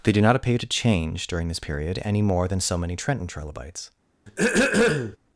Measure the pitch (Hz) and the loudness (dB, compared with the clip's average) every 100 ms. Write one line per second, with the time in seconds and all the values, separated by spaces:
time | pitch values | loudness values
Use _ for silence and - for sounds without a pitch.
0 | - 101 107 127 123 120 - - 117 95 | 4 6 6 4 2 -2 -2 0 2 2
1 | 80 87 - 85 85 92 - 73 78 92 | 0 -6 -6 -4 -4 -6 -6 -4 -4 -4
2 | 104 104 104 90 90 92 - 87 85 87 | -2 2 2 2 0 0 -2 -2 -2 -4
3 | - 135 90 - 76 - 69 - - _ | -4 -4 -6 -10 -12 -12 -14 -16 -18 _
4 | _ _ - - 226 220 269 196 226 147 | _ _ -16 -2 0 2 2 4 4 2
5 | 113 - _ | -4 -10 _